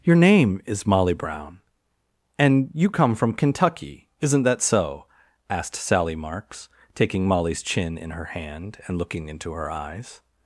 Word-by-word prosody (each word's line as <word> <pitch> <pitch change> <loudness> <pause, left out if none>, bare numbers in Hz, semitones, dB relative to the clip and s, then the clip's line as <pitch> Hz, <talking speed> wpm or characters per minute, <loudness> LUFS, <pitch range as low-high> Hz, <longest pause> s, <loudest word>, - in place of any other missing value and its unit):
"Your 170 -2 +6
name 170 - +7
is 105 -2 -6
'Molly 95 -3 +4
Brown,' 75 +1 -10 0.8
and 135 -1 +5
you 175 +6 +2
come 160 - +3
from 115 +1 0
Kentucky, 140 - -1
isn't 145 -3 +2
that 125 -2 +2
so?" - - +1 0.4
asked - - -5
Sally 85 -3 0
Marks, 80 +5 -11 0.3
taking 100 -4 0
Molly's 85 -3 0
chin 80 -1 -3
in 80 0 -12
her 80 0 -10
hand 85 +5 -11
and 90 - -4
looking 85 -2 -7
into 75 +2 -10
her 80 0 -7
eyes. - - -11
95 Hz, 155 wpm, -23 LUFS, 80-135 Hz, 0.8 s, name